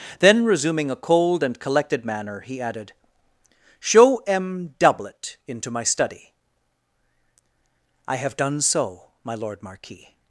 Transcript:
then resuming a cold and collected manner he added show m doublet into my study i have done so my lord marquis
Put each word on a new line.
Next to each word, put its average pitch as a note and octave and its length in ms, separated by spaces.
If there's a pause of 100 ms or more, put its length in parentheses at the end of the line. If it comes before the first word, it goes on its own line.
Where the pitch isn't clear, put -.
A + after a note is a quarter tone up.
(180)
then G#3+ 260
resuming D#3 460
a B2+ 40
cold E3+ 480
and B2 160
collected C#3 460
manner G#2 360
he B2+ 200
added A2 320 (840)
show B3 380 (100)
m F#3 520
doublet - 580 (100)
into A#2 240
my A#2 120
study - 500 (1700)
i C3 80
have C3+ 220
done C#3+ 240
so A2 500 (120)
my A#2 120
lord G#2+ 280
marquis F#2+ 520 (160)